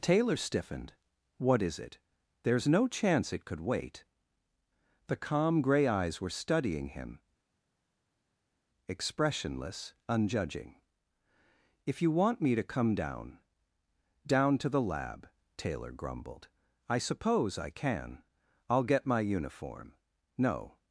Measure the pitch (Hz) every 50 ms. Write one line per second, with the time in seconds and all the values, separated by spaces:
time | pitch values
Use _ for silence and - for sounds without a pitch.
0 | - - 175 208 240 233 165 - - - - 95 - - 76 64 60 - - _
1 | _ _ _ _ _ _ _ _ 131 127 131 113 98 85 - - 60 60 - _
2 | _ _ _ _ _ _ _ _ _ 123 120 123 - 147 156 190 254 247 - -
3 | - 196 170 127 87 - 95 85 _ - 92 78 80 104 123 82 64 64 - -
4 | - _ _ _ _ _ _ _ _ _ _ _ _ _ _ _ _ _ _ _
5 | _ - 147 - - - 151 147 156 165 165 160 131 131 139 147 143 127 107 98
6 | 90 85 78 - 95 87 - - - - 160 165 139 104 80 73 69 69 - 67
7 | 64 58 60 - _ _ _ _ _ _ _ _ _ _ _ _ _ _ _ _
8 | _ _ _ _ _ _ _ _ _ _ _ _ _ _ _ _ _ - 95 -
9 | - - - - 151 156 - - - 80 67 65 64 82 - - - - _ _
10 | _ - 117 113 107 95 117 107 92 78 - 69 58 - - _ _ _ _ _
11 | _ _ _ _ _ _ _ _ _ _ _ _ _ _ _ _ _ - 131 -
12 | 170 165 156 170 190 226 240 - 165 135 120 110 98 - - 135 117 113 107 95
13 | 82 71 65 58 57 62 - _ _ _ _ _ _ _ _ _ _ _ _ _
14 | _ _ _ _ _ 143 139 131 135 143 139 127 - 139 127 139 123 95 80 71
15 | 65 60 53 - - - _ _ _ _ _ - - 92 76 58 58 62 62 -
16 | - 67 64 62 - - 62 - - _ _ _ _ _ _ _ _ - 117 123
17 | - - 151 - - 220 233 208 127 98 - 92 80 80 - - - 139 117 78
18 | 62 60 62 - _ _ _ _ _ _ _ _ _ - 117 131 131 113 139 131
19 | _ 135 123 113 107 104 98 90 73 65 - - 76 65 57 - 57 - _ _
20 | _ _ _ _ _ _ _ - 127 123 85 58 53 - - _ _ _